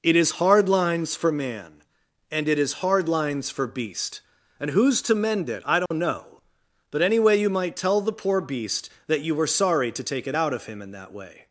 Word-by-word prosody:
It 165 - +5
is 170 -2 +5
hard 195 +3 +5
lines 170 -4 +1
for 165 - +1
man 105 - -7 0.5
and 155 0 -2
it 150 -1 +2
is 145 -2 -1
hard 185 -2 +2
lines 150 -4 -1
for 135 -1 -3
beast, 115 -6 -6 0.4
and 145 - -5
who's 240 - +4
to 225 - +3
mend 215 -3 -1
it - - -6
I 175 - +3
don't 165 -3 -3
know: 175 - -4 0.5
but 150 - -3
anyway 215 +3 +5
you 205 0 +1
might 185 -3 -2
tell 190 +3 +1
the 220 +2 -2
poor 195 -2 -1
beast 125 - -4 0.2
that 155 -1 +1
you 160 +2 -3
were 160 +1 0
sorry 165 - +2
to - - -7
take 135 -3 -5
it 140 +2 -3
out 155 -3 0
of 120 - -7
him 105 -2 -11
in 100 - -15
that 95 -2 -16
way. 95 -3 -16
165 Hz, 220 wpm, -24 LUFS, 135-190 Hz, 0.5 s, It